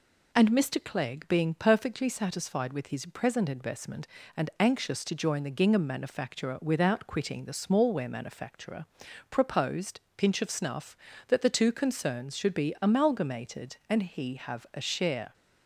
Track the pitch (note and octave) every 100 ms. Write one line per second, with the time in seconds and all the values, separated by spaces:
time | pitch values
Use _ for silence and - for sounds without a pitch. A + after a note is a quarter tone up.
0 | _ _ _ A#3+ A3 B3 C#4 - - G3
1 | B2+ C#3 - F3 D#3+ D#3+ A3 A3 B3+ -
2 | B3+ - F#3+ F3 - C#3+ B2+ C#3+ - C#3
3 | F3+ - B3 A#3+ D#3+ C3 A#2+ - - C3+
4 | - - - - D#3 _ G#3+ C4 - C3+
5 | - D#3+ E3 D3 C#3+ C3 F#3+ G#3+ C#3+ C3
6 | C3 - C3 - C3+ C3 D#3 D#3+ F3+ A3
7 | - D#3+ - B2+ B2+ - - G3 A#3+ E3
8 | B2 A#2 - - A#2 - - - D#3+ _
9 | - - _ - C4 F#3 C3+ D3 G3 -
10 | _ - G3 - A3 - D3 B2+ - -
11 | - - - B3+ B3 - A3+ A3+ C4+ -
12 | D3+ A#2+ C3+ - G3+ F3 D3 - G3 B3
13 | D4+ A#3+ D3+ B2 B2 - B2+ - _ A3
14 | F3+ - B2+ C3 - A#2+ - D3 - -
15 | F3+ B2+ G#2+ _ _ _